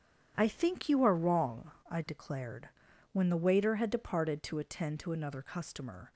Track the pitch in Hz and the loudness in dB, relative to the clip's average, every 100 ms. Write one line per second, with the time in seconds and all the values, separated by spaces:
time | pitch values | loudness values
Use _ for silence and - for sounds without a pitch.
0 | _ _ _ - 214 - 339 359 - 285 | _ _ _ 0 0 2 0 0 2 4
1 | 247 175 170 175 135 117 156 - - 165 | 6 4 4 4 2 -2 -14 -20 -6 -6
2 | 160 151 - 139 120 120 - _ _ - | -6 -10 -8 -8 -6 -10 -16 _ _ -20
3 | _ 190 180 170 180 196 208 214 226 233 | _ 0 2 4 4 4 4 0 0 -2
4 | - 170 160 151 - 156 151 - 151 151 | -2 -2 0 -2 -4 -6 -6 -6 -4 -4
5 | 165 165 147 135 - 180 - - 131 92 | -4 -4 -6 -8 -10 -10 -10 -10 -12 -12
6 | 123 | -16